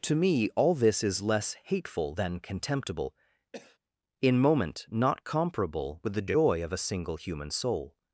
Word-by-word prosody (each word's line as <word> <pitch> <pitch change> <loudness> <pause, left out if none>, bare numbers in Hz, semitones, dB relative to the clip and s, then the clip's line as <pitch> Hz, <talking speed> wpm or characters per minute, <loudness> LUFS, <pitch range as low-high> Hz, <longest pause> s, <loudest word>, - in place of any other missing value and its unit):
To 150 - +2
me 160 - +3
all 175 - +5
this 115 - +3
is 100 -2 +1
less 105 +1 0
hateful 180 - -3
than 90 +2 -3
contemptible, 115 - -4 1.1
in 130 -1 +5
moment 140 +1 +3
not 120 +4 +1
comparable 150 - -2
with 110 - -3
the 105 -2 -3
joy 95 - +3
of 85 - -8
a 95 - -2
single 90 -5 -3
human 80 -3 -8
soul. - - -2
110 Hz, 155 wpm, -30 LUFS, 90-140 Hz, 1.1 s, all